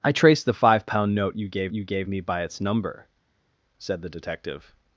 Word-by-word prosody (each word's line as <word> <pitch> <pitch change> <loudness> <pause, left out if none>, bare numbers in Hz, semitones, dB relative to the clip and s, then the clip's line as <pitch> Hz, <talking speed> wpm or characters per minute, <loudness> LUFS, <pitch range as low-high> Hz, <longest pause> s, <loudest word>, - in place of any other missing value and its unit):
I 145 - +4
traced 155 0 +7
the 125 - +2
five 110 -1 +5
pound 105 -1 0
note 100 -2 -1
you 105 -2 -5
gave 95 0 -5
you 110 -2 -5
gave 95 0 -4
me 100 -1 -4
by 90 -1 -3
its 85 - -8
number," 100 +2 -3 0.7
said - - -6
the - - -9
detective. - - -10
105 Hz, 205 wpm, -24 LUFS, 95-110 Hz, 0.7 s, traced